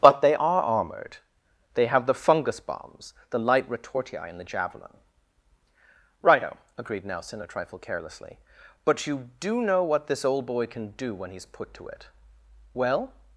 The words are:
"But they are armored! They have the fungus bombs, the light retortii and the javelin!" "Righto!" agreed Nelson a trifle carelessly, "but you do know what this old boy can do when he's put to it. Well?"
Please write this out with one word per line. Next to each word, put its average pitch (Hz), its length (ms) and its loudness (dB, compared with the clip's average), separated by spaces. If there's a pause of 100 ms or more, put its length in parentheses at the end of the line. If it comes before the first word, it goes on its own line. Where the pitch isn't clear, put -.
"But 139 200 10
they 147 140 6
are 160 300 2
armored! 104 540 -4 (580)
They 120 120 2
have 123 200 2
the 127 80 2
fungus 151 460 2
bombs, - 520 -12 (180)
the 120 80 -2
light 123 300 2
retortii 113 600 -8
and 87 100 -14
the 92 60 -12
javelin!" - 520 -8 (1300)
"Righto!" 131 340 4 (200)
agreed 104 280 -6
Nelson 98 360 -8
a 98 60 -10
trifle 92 320 -10
carelessly, - 600 -10 (460)
"but 151 220 0
you 135 220 -6 (120)
do 226 200 -2
know 190 220 2
what 151 240 0
this 143 180 -2
old 135 220 0
boy 120 220 -2
can 113 240 -10
do 120 220 -8
when 92 180 -10
he's 92 140 -16
put - 280 -12
to - 140 -16
it. - 200 -16 (680)
Well?" 135 380 0 (240)